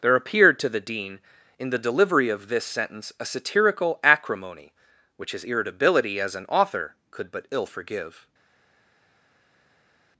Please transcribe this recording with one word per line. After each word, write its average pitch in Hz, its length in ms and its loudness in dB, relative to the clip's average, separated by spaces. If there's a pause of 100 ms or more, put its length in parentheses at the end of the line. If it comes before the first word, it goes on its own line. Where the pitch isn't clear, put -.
There 123 140 6
appeared 180 440 4
to 139 100 -2
the 110 100 -4
dean, 98 400 -10 (400)
in 131 100 -6
the 127 80 -2
delivery 131 520 2
of 101 180 -6
this 113 180 -2
sentence, - 540 -8
a 120 60 -8
satirical 196 800 0
acrimony, 95 720 0 (420)
which - 180 -10
his 92 100 -10
irritability 107 800 0
as 98 160 -4
an 95 100 -10
author 147 480 0 (160)
could 92 220 -12
but 98 180 -10
ill 120 160 -4
forgive. 90 640 -10 (1900)